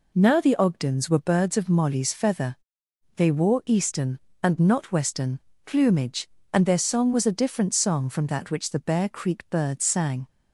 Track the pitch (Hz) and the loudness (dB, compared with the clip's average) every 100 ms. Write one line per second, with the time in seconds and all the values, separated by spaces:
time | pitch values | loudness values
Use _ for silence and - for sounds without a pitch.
0 | _ 185 208 311 294 233 185 - 143 131 | _ 2 4 4 2 2 0 0 -4 -2
1 | 131 160 - 175 190 220 185 170 156 135 | 0 0 2 0 0 -2 0 0 2 -2
2 | 131 - 214 190 131 - _ _ _ _ | -4 -2 -2 -2 -6 -8 _ _ _ _
3 | _ - 170 147 175 254 - 214 - - | _ 0 2 2 2 0 2 0 0 -4
4 | 131 131 _ _ 180 165 170 247 - 165 | -4 -6 _ _ -2 2 4 2 0 -2
5 | 139 - 131 131 _ _ - 285 269 165 | -2 -4 -6 -6 _ _ -4 2 2 2
6 | 127 - - - _ 202 185 180 - 240 | 0 -8 -12 -20 _ 2 2 2 0 0
7 | 247 247 226 185 262 - 185 - 208 156 | 0 0 0 0 -2 0 -2 0 0 -2
8 | 131 160 147 139 - 151 - 151 - 165 | -2 -2 -2 -4 -4 -8 -4 -6 -2 -2
9 | 202 - 185 165 - 165 143 139 - 185 | -2 -4 -4 -4 -4 -2 -2 -2 -2 -2
10 | 156 131 131 _ _ | -2 -4 -8 _ _